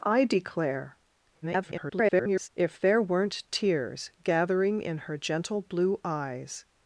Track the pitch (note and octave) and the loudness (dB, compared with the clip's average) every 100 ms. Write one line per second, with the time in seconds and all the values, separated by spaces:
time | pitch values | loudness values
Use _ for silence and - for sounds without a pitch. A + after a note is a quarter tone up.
0 | G#3 A#3 C4+ F#3 F3+ - D#3 C3+ C3+ - | 2 4 4 2 0 -2 -2 -2 -8 -18
1 | _ _ _ _ D#3+ F3+ F#3 - C#3+ F#3+ | _ _ _ _ -4 -4 -4 -8 -6 2
2 | G#3+ F#3 G#3 F#3+ - - E3+ - F#3+ A3 | 4 4 2 -2 -4 -2 -2 2 4 4
3 | F#3+ F3+ G3+ - - - G3+ D#3+ A#2 - | 2 2 0 -4 -8 -2 0 0 -2 -8
4 | - _ - E3 F3+ F#3 F#3+ G#3+ - D#3 | -14 _ 0 2 2 2 2 0 -4 -6
5 | - D3+ - D#3+ E3+ G#3 F#3 F3 F#3 G3 | -8 -8 -2 -4 -2 -6 -4 0 0 0
6 | F3+ D3+ C#3 B2+ C3+ - - _ | -4 -4 -6 -8 -10 -14 -16 _